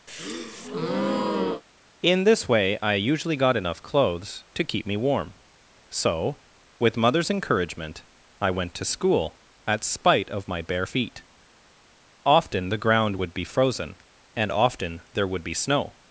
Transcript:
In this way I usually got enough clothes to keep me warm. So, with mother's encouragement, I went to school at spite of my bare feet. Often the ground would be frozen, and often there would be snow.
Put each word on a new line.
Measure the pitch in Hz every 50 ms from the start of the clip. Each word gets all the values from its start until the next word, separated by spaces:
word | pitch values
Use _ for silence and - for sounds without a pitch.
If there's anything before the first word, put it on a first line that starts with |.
| _ - - - - - - - - - - - - - - 151 160 - - - - - - - - - - - - - - - _ _ _ _ _ _ _ _
In | - 170 180 185 190
this | 208 226 - -
way | - 120 110 98 95 104 -
I | - 107 104
usually | 101 101 120 156 156 - 165 160
got | 131 135 127 123
enough | 110 90 87 82 - -
clothes | - - 143 131 98 87 87 101 - - - - _ _
to | - 170
keep | - - 98 -
me | 98 101
warm. | 104 120 139 139 107 78 92 95 - _ _ _ _ _ _ _ _ _ _
So, | - - - - 87 80 90 123 139 - _ _ _ _ _ _ _ _
with | 117 113 -
mother's | 120 113 117 131 170 165 -
encouragement, | 202 196 - - 127 98 87 82 - 87 80 78 78 - - - _ _ _ _ _ _
I | 104 95
went | 92 92 90 87 -
to | - 92
school | - - - - 190 175 110 80 73 - _ _ _ _ _ _
at | - 107 110 -
spite | - - - - 180 160 113 95 -
of | - 104 -
my | - 90 85
bare | 82 - 87 90
feet. | 92 - - 131 120 - - - - _ _ _ _ _ _ _ _ _ _ _ _ _ _ _ _ _ _ _ _
Often | 143 147 165 - - - 98 90 90
the | 107
ground | 107 - 113 113 113 110 104 98
would | 92 92 85 -
be | 92 87
frozen, | - - 131 131 135 113 - 87 76 - _ - _ _ _ _ _ _
and | 120 110 98
often | - 104 117 127 - - 95 85 85 87 - - -
there | 110 101
would | 92 92 90 82
be | 87
snow. | 80 - - 135 143 139 101 - - - _ _